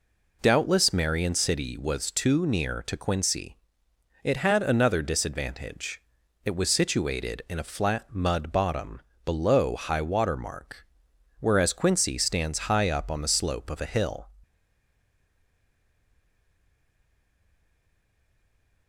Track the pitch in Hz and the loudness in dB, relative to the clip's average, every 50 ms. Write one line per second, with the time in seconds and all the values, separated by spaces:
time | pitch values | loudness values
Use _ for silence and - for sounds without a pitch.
0 | _ _ _ _ _ _ _ _ - 113 117 131 - - 180 190 - - - 90 | _ _ _ _ _ _ _ _ 4 6 6 6 4 4 2 4 4 2 2 2
1 | 80 78 80 82 87 87 87 - - - 85 73 69 62 62 - 69 76 73 - | 2 2 0 0 0 0 0 0 0 0 0 -2 -2 -6 -8 -6 -2 -2 -2 -2
2 | - - _ - - 131 139 160 180 156 113 85 73 62 60 58 - - - - | -4 -6 _ 0 2 2 2 2 2 0 0 0 0 -2 -4 -8 -6 -8 -10 -6
3 | - - 98 95 92 - - - - - - _ _ _ _ _ _ _ _ _ | -2 -2 -2 0 0 -2 -2 -4 -6 -12 -16 _ _ _ _ _ _ _ _ _
4 | _ _ _ _ _ 143 139 139 160 196 202 214 - - 123 117 123 123 92 82 | _ _ _ _ _ -2 -2 0 2 2 2 2 2 2 4 4 4 4 2 0
5 | 76 71 78 - - 85 69 73 69 62 60 - 67 57 - - - - - - | 0 0 -2 -2 -2 -2 -4 -4 -6 -6 -6 -8 -12 -12 -10 -10 -10 -12 -12 -14
6 | _ _ _ _ _ _ _ _ _ 107 90 87 92 - - - 180 - - 113 | _ _ _ _ _ _ _ _ _ -4 -2 0 0 2 2 2 0 0 0 0
7 | 80 71 65 62 62 60 57 - - - 87 80 76 - - - 104 101 110 113 | 0 0 -2 -4 -4 -6 -8 -8 -8 -8 -6 -6 -6 -8 -4 0 0 2 2 0
8 | - _ - 95 90 90 87 82 76 78 - 95 98 90 76 69 - - - - | -4 _ -4 0 2 2 2 0 -2 0 0 0 0 0 -2 -6 -8 -10 -14 -16
9 | _ _ _ _ _ 87 82 78 82 101 135 131 82 65 58 - - - 80 78 | _ _ _ _ _ -4 -2 0 2 4 4 4 4 2 -2 -6 -4 -2 -2 0
10 | 78 80 92 107 113 101 73 65 117 98 - - - _ - - - _ _ _ | 0 0 0 0 0 0 -2 -4 -6 -10 -12 -12 -16 _ -20 -20 -20 _ _ _
11 | _ _ _ _ _ _ _ - - 110 104 98 90 87 - - - 180 185 - | _ _ _ _ _ _ _ -4 0 4 4 6 4 4 2 2 2 4 4 4
12 | - - 65 62 - - - 87 80 80 78 - - - 107 107 104 90 76 71 | 0 -2 0 -2 -2 0 0 0 0 0 -2 -4 0 0 2 2 2 2 0 0
13 | - - 78 73 76 76 - - - 80 65 58 - - - - 71 - - 117 | -2 -4 -6 -4 0 0 0 0 0 -2 -4 -4 -6 -8 -8 -8 -8 -2 0 0
14 | 101 67 - - - - - - - _ _ _ _ _ _ _ _ _ _ _ | 0 0 -4 -8 -14 -18 -20 -20 -20 _ _ _ _ _ _ _ _ _ _ _
15 | _ _ _ _ _ _ _ _ _ _ _ _ _ _ _ _ _ _ _ _ | _ _ _ _ _ _ _ _ _ _ _ _ _ _ _ _ _ _ _ _
16 | _ _ _ _ _ _ _ _ _ _ _ _ _ _ _ _ _ _ _ _ | _ _ _ _ _ _ _ _ _ _ _ _ _ _ _ _ _ _ _ _
17 | _ _ _ _ _ _ _ _ _ _ _ _ _ _ _ _ _ _ _ _ | _ _ _ _ _ _ _ _ _ _ _ _ _ _ _ _ _ _ _ _
18 | _ _ _ _ _ _ _ _ _ _ _ _ _ _ _ _ _ | _ _ _ _ _ _ _ _ _ _ _ _ _ _ _ _ _